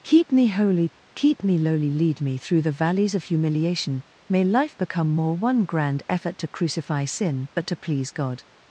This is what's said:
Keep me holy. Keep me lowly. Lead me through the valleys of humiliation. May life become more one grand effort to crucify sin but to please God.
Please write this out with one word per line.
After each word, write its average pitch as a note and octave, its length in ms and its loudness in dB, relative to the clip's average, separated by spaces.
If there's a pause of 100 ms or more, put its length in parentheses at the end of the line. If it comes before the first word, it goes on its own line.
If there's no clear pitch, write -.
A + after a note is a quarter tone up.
Keep E4 280 4
me B3+ 160 6
holy. F#3+ 440 2 (240)
Keep D4 280 2
me F#3 140 2
lowly. D#3 320 2
Lead D3+ 320 0
me C3+ 160 -2
through E3 240 0
the D3+ 100 0
valleys F3+ 440 0
of F3+ 100 -4
humiliation. D#3 800 -2 (260)
May F#3 140 2
life A#3+ 340 0
become E3 320 -2
more D#3+ 260 0
one A3+ 300 0
grand D3 440 -2
effort F3+ 300 -4
to D#3+ 80 -6
crucify D3+ 580 -4
sin C#3 480 -4
but E3+ 140 -6
to F3 80 -4
please C3+ 360 -4
God. B2+ 320 -6 (260)